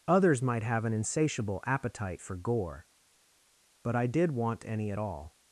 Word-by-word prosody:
Others 175 Hz, -6 st, +7 dB
might 120 Hz, -3 st, +1 dB
have 115 Hz, 0 st, 0 dB
an 115 Hz, -, +1 dB
insatiable 110 Hz, -, 0 dB
appetite 120 Hz, -9 st, -2 dB
for 95 Hz, -, -9 dB
gore, 105 Hz, -1 st, -3 dB, 1.0 s
but 120 Hz, 0 st, 0 dB
I 120 Hz, 0 st, +3 dB
did 160 Hz, +6 st, +3 dB
want 115 Hz, -2 st, -2 dB
any 110 Hz, -2 st, -3 dB
at 100 Hz, -, -4 dB
all. 90 Hz, -7 st, -6 dB
115 Hz, 165 wpm, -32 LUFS, 105-130 Hz, 1.0 s, Others